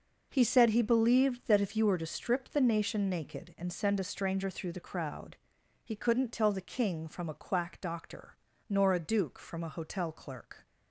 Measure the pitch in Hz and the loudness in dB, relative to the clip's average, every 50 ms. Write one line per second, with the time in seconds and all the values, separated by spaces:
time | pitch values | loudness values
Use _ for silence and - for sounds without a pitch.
0 | _ _ _ _ _ _ - 262 247 - - 254 240 226 208 240 226 202 233 226 | _ _ _ _ _ _ 2 2 2 4 6 6 6 6 4 2 2 4 2 4
1 | 226 233 247 254 262 277 247 247 _ - 214 202 202 - - 214 220 208 190 165 | 4 4 4 4 4 2 0 -4 _ 2 4 4 4 0 0 2 2 2 2 0
2 | 165 160 - - - - 240 269 - - - 294 262 240 220 214 208 - - 208 | -2 -6 -8 -10 -2 -2 -2 -2 -2 -2 0 2 2 4 2 2 0 0 -2 -2
3 | 202 190 185 170 151 151 - - - - - - 175 180 - - - 202 208 190 | 0 0 -2 -4 -4 -6 -8 -10 -10 -10 -10 -8 -8 -6 -4 -2 0 0 0 0
4 | 185 - - - 202 190 190 196 190 190 - - - 175 165 170 - - - 180 | -2 -4 -4 -4 -2 -2 -2 -2 -2 -4 -6 -4 -6 -6 -6 -8 -12 -6 -6 -4
5 | 165 147 147 151 - - - _ _ _ _ _ _ _ _ _ _ - 220 - | -4 -4 -6 -8 -12 -14 -16 _ _ _ _ _ _ _ _ _ _ -10 -10 -2
6 | - 240 226 240 269 233 - - 220 214 202 190 - - - - 240 196 170 160 | 0 0 2 2 0 -2 0 2 2 2 2 0 -6 -8 -2 -2 0 0 0 -2
7 | 160 160 - - 175 165 151 _ - - 202 175 170 170 - - - 170 170 165 | -6 -8 -6 -6 -6 -6 -6 _ -6 -2 -2 -2 -2 -4 -10 -8 -6 -6 -6 -6
8 | - _ - - - - - _ _ _ _ _ _ _ 202 196 196 190 185 175 | -8 _ -14 -14 -14 -18 -20 _ _ _ _ _ _ _ 2 2 4 4 2 0
9 | 160 - 220 220 170 123 - - - - - 170 165 160 - 175 160 - - 202 | 0 0 2 2 0 0 -4 -16 -14 -10 -8 -6 -6 -6 -6 -8 -8 -6 -4 -4
10 | 175 165 156 - - - 131 123 - _ - - _ _ _ _ _ _ | -4 -4 -4 -8 -10 -10 -10 -10 -12 _ -20 -20 _ _ _ _ _ _